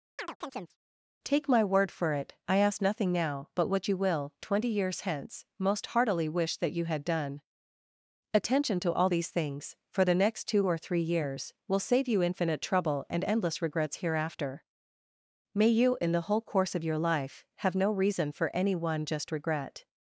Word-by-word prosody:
Take 285 0 +1
my 235 -4 +6
word 195 -1 +3
for 160 -4 -1
it, 140 -1 -5
I 190 +1 +4
ask 205 0 +3
nothing 195 -1 +1
now 155 -5 -2
but 175 - +1
what 195 0 -1
you 200 - +2
will, 160 -7 -1
twenty 210 +4 0
years 190 -6 -1
hence, 145 -4 -6
most 195 +1 0
heartily 200 -10 +2
wish 165 0 0
that 170 -4 -1
you 170 -1 -2
had 155 -3 -3
done. 145 -4 -2 0.9
Attention 225 -2 +2
to 175 -1 +1
all 180 +2 +3
these 175 -1 +1
things, 145 -4 -4 0.2
for 190 - +4
the 180 -1 +4
next 205 +5 +2
two 205 -3 +2
or 170 -2 +1
three 170 +1 -1
years, 160 -5 -2 0.2
will 195 0 +2
save 250 +6 +2
you 205 -6 +3
infinite 175 -3 0
trouble 155 -7 0
and 170 - -1
endless 190 -6 0
regrets 155 -2 -1
hereafter. 160 -4 -3 0.9
May 210 +2 +5
you, 245 +2 +4
in 170 -1 +1
the 170 0 +2
whole 210 +5 0
course 190 -4 0
of 175 -2 -2
your 160 -1 0
life, 155 -4 -1
have 190 -1 0
no 190 +2 +3
reason 190 -6 +1
for 165 +2 -2
any 190 +1 +1
one 160 -2 -2
just 155 +1 -4
regret! 150 -3 -3
175 Hz, 180 wpm, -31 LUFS, 160-200 Hz, 0.9 s, my